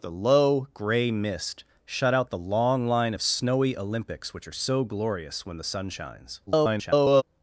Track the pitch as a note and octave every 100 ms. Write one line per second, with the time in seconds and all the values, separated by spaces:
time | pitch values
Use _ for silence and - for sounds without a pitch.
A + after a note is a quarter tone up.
0 | F#2 F2 A2 C#3+ C#3+ C#3+ C3+ - G#2 A#2+
1 | A#2+ A2 G#2 F2 - - - _ - -
2 | C3 B2+ B2+ F#2+ F2 G#2 B2 C3+ A#2+ A#2+
3 | A#2 G2+ - - B2 C3 C3+ B2 G2+ A2+
4 | G#2+ D#2 - E2+ - - - C3 A#2 G#2
5 | A2+ F#2+ D2+ - G2 E2 - G2+ F#2+ -
6 | D2 G#1+ B1+ - - D#3 D3+ G#2 - C#3+
7 | C#3 C#3 - _